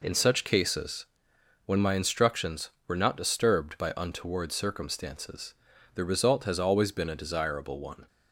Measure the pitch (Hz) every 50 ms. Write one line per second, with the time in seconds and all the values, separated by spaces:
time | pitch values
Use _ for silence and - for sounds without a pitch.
0 | - 90 - - - 127 127 - - - - 98 87 - - - - - - -
1 | - _ _ _ _ _ _ _ _ _ _ _ _ - 98 98 101 98 95 95
2 | 92 - - - 120 117 - - - 87 80 78 - - _ _ _ - 87 90
3 | 98 123 139 - 87 - - - 117 113 104 85 76 78 - _ 85 82 - -
4 | 87 87 85 - - 87 87 92 85 78 - - - 101 - - 78 73 - -
5 | - - 71 - - - - - - - - _ _ _ _ - - _ _ -
6 | 90 87 95 90 - 123 135 131 - 104 90 85 90 92 98 104 107 98 - -
7 | 85 82 80 - 80 78 82 80 80 78 73 71 - - 67 71 71 69 67 -
8 | - _ _ _ _ _